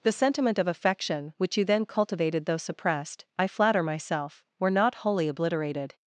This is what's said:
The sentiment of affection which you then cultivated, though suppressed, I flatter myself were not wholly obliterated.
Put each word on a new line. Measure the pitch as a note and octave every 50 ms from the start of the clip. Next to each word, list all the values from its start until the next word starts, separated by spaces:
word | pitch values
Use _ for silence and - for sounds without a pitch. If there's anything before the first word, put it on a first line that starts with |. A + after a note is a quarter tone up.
| _
The | A3
sentiment | G#3+ - C4 C4+ C#4+ - C4 A#3 G#3+
of | G3 F3+
affection | F3+ E3+ - - F#3+ F#3+ - - - E3 D3 C#3+ D3+ -
which | _ F#3 F3+ -
you | G#3 G3
then | F#3 G#3 G#3+ A3
cultivated, | - - A3 G#3 - G3 E3 E3 D#3+ D#3 D#3+ D3+
though | - E3
suppressed, | D#3+ - - E3 - - F#3 D#3+ D3 D3 - - - - _ _
I | - F#3
flatter | F#3+ - - G#3 A3 A3 F#3+ E3
myself | D#3+ D#3 D#3 - - E3+ D3+ C#3+ D3 - - _ _ _
were | _ F#3 F#3+
not | F#3+ G3 G#3 B3 -
wholly | - - G#3+ G#3 F#3 D#3+
obliterated. | D3+ D3 - E3 E3 E3+ D#3 D3+ D3 C#3+ C#3+ C#3 C#3 - _ _ _